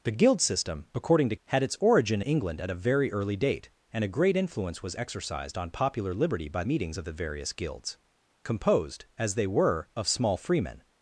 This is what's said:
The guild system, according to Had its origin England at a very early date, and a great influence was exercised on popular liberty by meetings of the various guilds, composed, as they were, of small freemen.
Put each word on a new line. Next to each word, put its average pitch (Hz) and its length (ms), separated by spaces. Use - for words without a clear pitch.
The 110 140
guild 220 240
system, 85 540
according 156 340
to 107 60
Had 135 160
its - 180
origin 131 440
England 113 360
at 92 100
a 90 120
very 131 280
early 101 280
date, 98 320
and 113 100
a 95 100
great 175 220
influence 107 480
was 92 140
exercised 76 600
on 87 140
popular 110 420
liberty 101 360
by 87 200
meetings 92 300
of 82 60
the 82 80
various 76 400
guilds, - 460
composed, 113 580
as 104 180
they 107 100
were, 98 520
of 107 100
small 104 300
freemen. 92 440